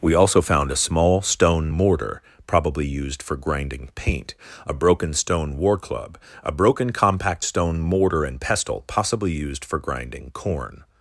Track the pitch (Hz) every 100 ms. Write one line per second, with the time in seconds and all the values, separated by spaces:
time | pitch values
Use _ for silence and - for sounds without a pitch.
0 | 80 82 98 92 - 76 71 65 - 80
1 | 85 95 - - 87 82 78 78 98 82
2 | 50 - _ _ - 87 78 71 71 71
3 | 69 67 - 71 71 73 69 67 64 -
4 | - 67 - - - - - 71 87 87
5 | 82 71 - 87 73 71 95 104 - 58
6 | - - - - - 73 104 135 123 -
7 | 101 95 95 87 - 92 85 82 82 95
8 | 95 80 71 65 - 107 - 50 - -
9 | 104 113 98 78 73 67 - 78 - 65
10 | 62 62 64 - 101 76 53 - - _